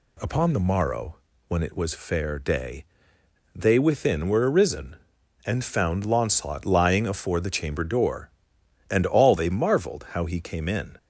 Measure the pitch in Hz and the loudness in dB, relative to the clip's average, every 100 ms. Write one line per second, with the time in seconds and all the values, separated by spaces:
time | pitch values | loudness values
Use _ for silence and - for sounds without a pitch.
0 | _ - - 143 170 131 92 95 71 57 | _ -10 -4 0 2 2 2 2 0 -2
1 | 60 - _ _ _ 87 80 - 82 - | -8 -14 _ _ _ -2 -2 -4 -4 -6
2 | - 85 76 73 69 73 62 67 - _ | -4 -2 -2 -4 -2 -2 -2 -12 -18 _
3 | _ _ _ _ _ - 113 120 156 143 | _ _ _ _ _ 0 4 4 4 2
4 | 139 80 87 110 127 160 196 71 67 - | -2 0 0 2 2 2 2 -2 -12 -18
5 | _ _ _ _ - 123 - - 85 90 | _ _ _ _ -4 -4 -2 0 0 -2
6 | 104 117 113 - 71 73 101 92 90 95 | 0 0 2 -2 -4 -6 2 4 4 2
7 | 110 101 98 87 92 - 80 73 82 120 | 0 -4 -2 -2 -2 -4 -4 -4 -2 0
8 | 95 65 - _ _ _ _ _ _ 98 | 0 -2 -12 _ _ _ _ _ _ 0
9 | 90 110 131 87 82 95 180 185 82 - | 4 6 6 6 0 0 2 0 -2 -12
10 | - 87 82 85 - 82 80 101 - - | -8 -4 -4 -4 -6 -6 -4 -4 -6 -16